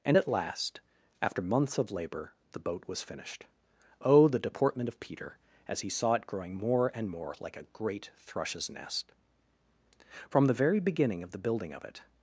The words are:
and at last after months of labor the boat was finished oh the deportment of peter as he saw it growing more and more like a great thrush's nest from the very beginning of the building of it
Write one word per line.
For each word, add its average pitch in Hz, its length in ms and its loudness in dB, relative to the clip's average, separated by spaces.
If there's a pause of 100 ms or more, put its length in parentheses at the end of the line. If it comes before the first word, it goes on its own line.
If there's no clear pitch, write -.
and 143 140 6
at 190 120 6
last - 540 -2 (400)
after - 200 -2
months 123 360 0
of 113 140 -2
labor 82 420 -6 (200)
the 82 60 -10
boat 87 280 -6
was - 160 -8
finished - 420 -14 (560)
oh 147 260 10
the 123 120 2
deportment 123 500 0
of - 100 -12
peter - 380 -12 (300)
as 95 140 -4
he 101 80 -6
saw 117 240 0
it 113 120 0
growing 92 300 -6
more 123 400 2
and 110 160 -4
more 82 280 -8
like - 160 -10
a 78 80 -12 (100)
great 101 440 -6
thrush's - 540 -8
nest - 400 -10 (1160)
from 135 200 6
the 131 60 4
very 147 260 2
beginning 156 420 0
of 87 80 -12
the 95 140 -10
building 101 300 -2
of 67 120 -12
it - 160 -16 (220)